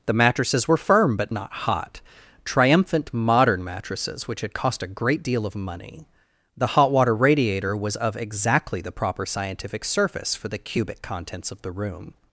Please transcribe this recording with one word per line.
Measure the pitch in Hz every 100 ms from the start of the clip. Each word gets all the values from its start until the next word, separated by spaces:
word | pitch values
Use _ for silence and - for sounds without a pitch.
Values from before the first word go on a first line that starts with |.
The | -
mattresses | 110 120 123 127 131 -
were | 160
firm | - 202 185
but | 104 104
not | 107 98
hot, | - - 87 - - - - - _
triumphant | - 135 131 165 185 160 147
modern | 120 113 117 127 92
mattresses | 90 90 - 98 - - -
which | 110
had | -
cost | - 135 -
a | 92
great | 98 117 151
deal | 143 123
of | 107
money; | 104 95 87 - 160 156 _ _ _ _ -
the | 127
hot | - 139
water | 135 123
radiator | 110 131 147 117 98 95
was | 104 104
of | 104 113 104
exactly | 110 104 110 139 - 95
the | 90
proper | - 101 90
scientific | 98 101 98 92 101 110
surface | - - 202 - -
for | - 101
the | 104
cubic | - 120 107 -
contents | - 90 87 92 -
of | 104
the | 95
room. | 90 104 87 98 - _